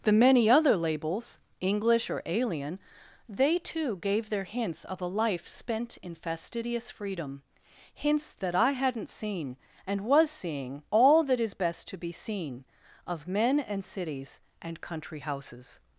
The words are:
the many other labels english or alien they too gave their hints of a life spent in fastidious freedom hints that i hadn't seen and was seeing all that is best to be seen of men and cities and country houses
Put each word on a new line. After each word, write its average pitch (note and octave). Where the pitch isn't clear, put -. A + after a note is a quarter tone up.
the G#3+
many A#3
other C#4
labels E3
english G#3+
or -
alien F3
they C#4
too D4
gave G3+
their G3+
hints G#3
of F#3
a F3+
life G3
spent A3+
in E3+
fastidious A#3
freedom E3+
hints D4
that F3
i A3+
hadn't B3
seen F3
and G3
was C#4+
seeing C#3+
all C#4
that C4
is A3+
best E3+
to F#3
be E3+
seen D#3+
of D#3+
men A3+
and G3
cities D3+
and E3
country D#3
houses C#3